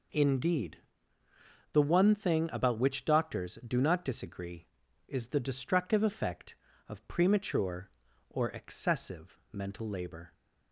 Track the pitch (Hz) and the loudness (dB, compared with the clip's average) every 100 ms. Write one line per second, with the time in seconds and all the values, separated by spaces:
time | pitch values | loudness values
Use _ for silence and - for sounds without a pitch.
0 | _ 156 143 135 156 160 87 - _ _ | _ 2 2 4 2 0 -2 -10 _ _
1 | _ _ _ _ - - _ 151 147 175 | _ _ _ _ -20 -20 _ 2 4 6
2 | 202 208 180 160 165 117 127 110 135 - | 6 4 2 2 0 0 0 2 0 0
3 | - 156 165 - 90 - 117 123 143 175 | 2 2 2 -4 -6 -8 -4 0 2 0
4 | - 110 85 - 87 87 _ _ _ _ | -2 -4 -6 -10 -10 -10 _ _ _ _
5 | _ 139 113 143 127 127 - 180 180 208 | _ -6 -2 -2 -2 -6 0 0 2 0
6 | 208 - 95 - - - _ _ - 107 | 0 -2 -6 -6 -16 -20 _ _ -12 -12
7 | - - 180 208 - 123 92 87 95 _ | -6 0 2 2 0 -2 -2 -4 -12 _
8 | _ _ _ - 117 - - - - 156 | _ _ _ -4 -4 -6 -12 -4 -2 -2
9 | - 82 87 - _ 104 98 98 110 98 | -4 -10 -14 -20 _ -8 -6 -6 -6 -6
10 | 87 82 85 _ _ _ _ | -6 -10 -16 _ _ _ _